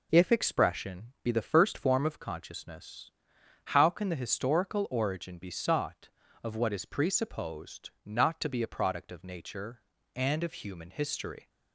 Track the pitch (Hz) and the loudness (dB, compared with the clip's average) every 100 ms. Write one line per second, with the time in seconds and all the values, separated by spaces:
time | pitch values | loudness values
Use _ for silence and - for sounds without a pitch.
0 | _ 165 180 226 - - 98 - 101 90 | _ 6 6 4 2 4 2 2 -8 -8
1 | 113 _ 120 110 - 160 208 - 135 131 | -12 _ 0 0 4 4 4 2 2 2
2 | 147 - - 82 - - - 82 - - | 0 -4 -8 -8 -10 -14 -12 -14 -14 -16
3 | - _ _ _ _ _ - 143 160 - | -18 _ _ _ _ _ 2 6 6 4
4 | 202 151 123 - 131 160 185 208 196 120 | -2 -2 -2 0 2 2 2 -2 -2 0
5 | 107 92 - 87 90 - - 160 80 - | 0 -2 -8 -10 -8 -4 0 0 0 -8
6 | - _ _ _ 113 110 113 101 - - | -20 _ _ _ -6 0 0 0 -4 0
7 | 165 - 226 - 85 78 78 - - _ | 0 0 -2 -4 -6 -6 -12 -16 -18 _
8 | - 107 143 - 143 123 113 - 98 90 | -4 2 2 2 -4 -2 -4 0 0 0
9 | - 87 90 90 - 98 104 123 _ _ | -8 -12 -10 -10 -10 -10 -10 -12 _ _
10 | _ - 131 156 170 - 101 87 82 - | _ -4 -2 -2 -4 -6 -8 -8 -10 -6
11 | 147 - 87 - _ _ _ | -4 -4 -8 -10 _ _ _